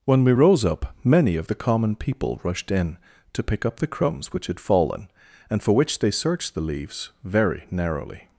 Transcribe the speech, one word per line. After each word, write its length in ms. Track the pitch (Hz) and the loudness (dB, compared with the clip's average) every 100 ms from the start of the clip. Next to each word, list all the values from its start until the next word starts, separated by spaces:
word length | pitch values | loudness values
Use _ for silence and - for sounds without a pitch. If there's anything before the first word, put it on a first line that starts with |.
When 200 | - 131 | 4 4
we 100 | 127 | 6
rose 320 | 123 165 175 | 6 6 6
up, 320 | 101 78 - - | 2 -2 -8 -2
many 320 | 120 170 131 | 2 4 4
of 140 | 82 82 | 0 -2
the 80 | |
common 400 | 107 - 113 110 | -4 0 0 0
people 440 | 107 - 131 62 60 | -2 -6 -4 -4 -4
rushed 280 | 87 90 - | -4 -6 -2
in, 280 | 95 87 85 _ _ _ | -2 -2 -6 _ _ _
to 80 | - | -6
pick 240 | - 107 | -4 -2
up 120 | 113 - | -4 -4
the 100 | - | -8
crumbs 440 | - 143 131 - | -2 -2 -2 -8
which 140 | 90 | -8
had 140 | - 90 | -6 -8
fallen, 500 | - 95 78 - 101 _ _ - _ | 0 2 2 -4 -12 _ _ -20 _
and 140 | 107 | -2
for 100 | - | 2
which 260 | 107 151 - | 2 2 0
they 120 | 110 | -2
searched 420 | - 160 175 - | -2 -4 -4 -6
the 80 | - | -6
leaves 500 | 80 73 73 - - _ | -6 -6 -10 -14 -16 _
very 420 | 95 104 104 - - | -2 0 0 -2 -8
narrowly. 560 | 90 85 73 - - _ | -4 -4 -4 -8 -16 _